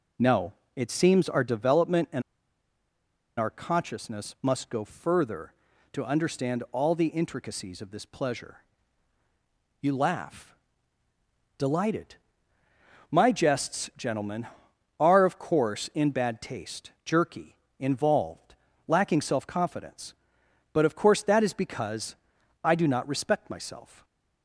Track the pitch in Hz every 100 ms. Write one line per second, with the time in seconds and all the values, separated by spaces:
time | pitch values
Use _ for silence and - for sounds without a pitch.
0 | _ - 123 113 87 _ _ - 123 -
1 | 180 190 165 147 120 113 127 151 170 175
2 | - 131 - _ _ _ _ _ _ _
3 | _ _ _ - 110 - - 170 - 113
4 | - 104 - - 135 131 - 113 107 -
5 | 170 175 127 87 80 _ _ _ _ -
6 | 117 151 160 - 123 123 120 123 147 170
7 | 160 160 165 131 - - 98 90 98 104
8 | - - 135 117 - - _ _ _ _
9 | _ _ _ _ _ _ _ _ 139 135
10 | 147 156 73 - - _ _ _ _ _
11 | _ _ _ _ _ _ 135 160 214 117
12 | 78 - _ _ _ _ _ _ _ -
13 | _ 160 233 202 160 139 - - - -
14 | 123 107 104 107 113 - _ _ _ _
15 | 156 196 185 - - 165 113 104 - 156
16 | 147 131 120 113 - 117 - - - _
17 | - 165 170 - 78 _ _ _ 135 127
18 | 151 147 82 82 _ _ _ _ - 165
19 | 202 160 - 139 - 120 117 - 73 -
20 | - _ _ _ _ _ _ 151 151 -
21 | 208 202 - 214 208 - 185 - 107 110
22 | - - _ _ _ _ 165 170 165 123
23 | 131 139 - 208 _ 87 - - - -
24 | _ _ _ _